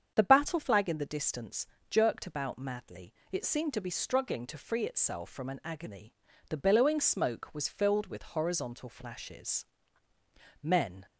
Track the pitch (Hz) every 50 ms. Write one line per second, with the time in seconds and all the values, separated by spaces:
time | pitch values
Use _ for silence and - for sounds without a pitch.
0 | _ _ _ - 196 - 269 285 285 - - 320 - - 233 208 196 180 160 151
1 | 147 - - 147 - - - 123 117 - - - - _ _ _ _ _ - 214
2 | 220 226 - - - 180 - 143 139 131 - - 135 135 127 123 - _ 90 90
3 | 90 - _ _ _ _ - 180 - - - 294 330 311 - 220 185 185 - -
4 | - - 247 262 262 - 143 117 120 - - 143 - - 226 240 226 - - -
5 | - - 101 87 85 - - - 127 131 135 131 - 175 160 - - 117 101 98
6 | 104 110 _ _ _ _ - - _ _ 156 143 - 196 202 226 254 294 311 311
7 | - - - 190 160 127 117 - - - - 151 - - - - 202 202 202 208
8 | 202 185 - - - - - 160 156 175 180 - 139 120 120 - - 120 - -
9 | - 120 113 - - - - - - - - - - _ _ _ _ _ _ _
10 | _ _ _ _ _ _ _ - - - _ _ - 151 180 175 123 92 90 95
11 | 98 _ _